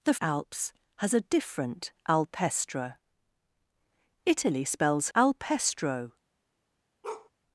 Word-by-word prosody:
The 295 -2 +4
Alps 150 -2 -2 0.2
has 205 +2 0
a 235 - +5
different 175 - -3 0.2
Alpestre; 155 -5 0 1.3
Italy 155 - +2
spells 145 0 +2
Alpestro. 230 - +2
160 Hz, 70 wpm, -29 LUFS, -, 1.3 s, a